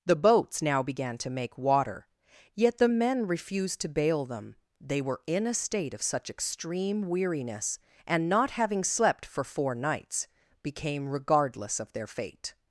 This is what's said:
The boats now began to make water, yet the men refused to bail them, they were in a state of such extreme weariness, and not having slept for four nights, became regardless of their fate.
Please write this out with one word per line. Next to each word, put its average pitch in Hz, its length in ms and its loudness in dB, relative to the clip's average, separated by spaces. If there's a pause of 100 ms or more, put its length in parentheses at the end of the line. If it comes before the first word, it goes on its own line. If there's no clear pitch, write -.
The 175 100 6
boats 202 460 4
now 143 200 2
began 127 380 -4
to 135 100 -6
make 127 280 -6
water, 135 500 2 (480)
yet 233 220 4
the 240 120 6
men 240 380 2
refused 190 540 -4
to 165 80 -4
bail 151 360 2
them, 107 300 -10 (240)
they 139 220 -2
were 131 260 -4
in 185 180 0
a 240 80 -2
state 190 400 -4
of 107 80 -10
such - 280 -4
extreme 190 800 -4
weariness, 160 680 -2 (300)
and 165 200 2
not 220 240 2
having 208 320 0
slept - 420 2
for - 180 -6
four 135 320 -2
nights, 131 520 -4 (360)
became 143 440 -4
regardless 139 720 0
of 110 140 -8
their 110 140 -6
fate. - 480 -10 (140)